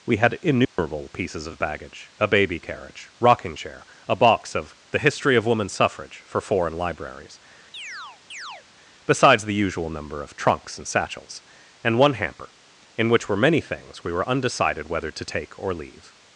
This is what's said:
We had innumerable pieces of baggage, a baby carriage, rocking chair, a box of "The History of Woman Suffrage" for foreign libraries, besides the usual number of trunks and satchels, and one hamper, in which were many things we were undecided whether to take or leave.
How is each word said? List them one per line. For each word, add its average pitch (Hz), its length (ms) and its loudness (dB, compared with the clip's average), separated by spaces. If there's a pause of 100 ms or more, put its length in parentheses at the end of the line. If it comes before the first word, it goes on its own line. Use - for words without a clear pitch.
We 117 140 0
had 117 240 2
innumerable 85 680 0
pieces 82 360 -8
of 80 140 -12
baggage, 76 600 -8
a 107 80 4
baby 95 320 4
carriage, - 600 -14
rocking 117 360 4
chair, 69 320 -14 (220)
a 113 80 0
box 101 400 4
of 80 180 -6 (180)
"The 104 80 0
History 147 360 2
of 107 100 4
Woman 107 220 2
Suffrage" - 580 -2
for - 140 -4
foreign 87 380 0
libraries, 76 640 -8 (1700)
besides 131 380 6
the 104 100 -2
usual 90 340 0
number 76 320 -8
of 71 140 -12
trunks - 420 -2
and 76 100 -14
satchels, - 560 -6 (380)
and 117 160 0
one 139 180 6
hamper, 87 360 -8 (460)
in 113 120 2
which 117 200 2
were 101 80 0
many 135 240 4
things - 420 -12
we 90 80 -6
were 87 180 -2
undecided 85 600 -2
whether 80 240 -4
to - 120 -12
take - 320 -8
or 98 160 -4
leave. 71 440 -12 (180)